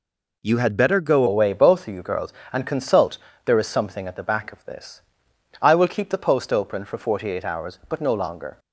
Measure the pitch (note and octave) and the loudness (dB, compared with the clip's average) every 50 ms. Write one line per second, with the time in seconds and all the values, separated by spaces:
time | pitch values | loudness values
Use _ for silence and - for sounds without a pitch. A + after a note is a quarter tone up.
0 | _ _ _ _ _ _ _ _ - G#2 A#2 A#2 B2 A2+ G#2 F#2+ B2 - F#3+ G3 | _ _ _ _ _ _ _ _ -2 -2 0 2 2 0 2 2 2 2 2 0
1 | D#3+ C#3+ D3+ C#3 B2+ A2 G2+ G#2+ G#2+ G2+ G2 - C3+ E3 F#3 F3+ - A#2 G2 F#2 | 2 2 2 4 4 4 4 2 2 2 4 6 6 6 6 4 -2 -10 -12 -10
2 | F2 - G2 E2 E2 - _ - - - - C3 C3 - D3 C3 - - - F3 | -8 -6 -6 -6 -6 -8 _ -20 -16 -8 -6 -6 -4 -4 -6 -6 0 4 4 4
3 | A2+ D2+ - - _ - _ _ _ - A#2+ A2 G#2 - - C3 G#2+ F#2+ - G2+ | 4 4 -2 -14 _ -20 _ _ _ 0 2 2 0 0 -2 -4 -4 -2 -8 -10
4 | F#2+ F#2 F2+ - F2+ - G#2+ G#2+ G#2 - - _ _ - B1+ - - - - - | -10 -10 -12 -8 -4 -4 -4 -4 -4 -10 -20 _ _ -16 -16 -16 -16 -20 -20 -20
5 | _ _ _ _ _ _ _ _ _ _ _ - A2+ C#3+ D#3+ E3+ F3+ E3+ - - | _ _ _ _ _ _ _ _ _ _ _ 2 4 4 6 6 4 0 0 -6
6 | - - - - - - C#3 B2+ - - B2 G#2+ G2 - - G2 G2+ - - A2 | -4 -4 -6 -4 0 0 0 0 0 -2 -2 -2 -2 -2 -8 -10 -8 -8 -12 -8
7 | - A#2 G#2+ G2 A2+ G#2 F2+ F#2 F#2+ F#2+ E2+ D#2+ D#2+ F2+ - _ - _ D#3+ D3+ | -4 -4 -4 -2 -2 -6 -6 -6 -6 -6 -8 -8 -8 -10 -14 _ -10 _ -8 -4
8 | D#3 C#3 A#2 G2+ D#2 D#2 F2 E2+ C#2+ C#2+ - _ _ _ | -2 -2 -2 -2 -4 -6 -8 -10 -12 -14 -14 _ _ _